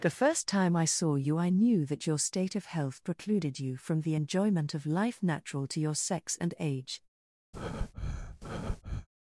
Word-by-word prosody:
The 175 - +4
first 285 - +3
time 185 -3 +4
I 165 -1 +4
saw 160 0 +3
you 145 +3 +1
I 175 +1 +2
knew 200 -3 +5
that 145 +3 -5
your 155 -2 +2
state 185 +7 +1
of 200 - -3
health 145 -5 -4
precluded 175 -5 -2
you 130 -2 -4
from 160 +4 -1
the 160 0 0
enjoyment 160 +1 +1
of 155 -2 -5
life 205 +10 0
natural 145 -5 -2
to 160 - -3
your 155 0 0
sex 170 +2 0
and 170 -1 -2
age. 135 -4 -4
165 Hz, 170 wpm, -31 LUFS, 150-185 Hz, -, knew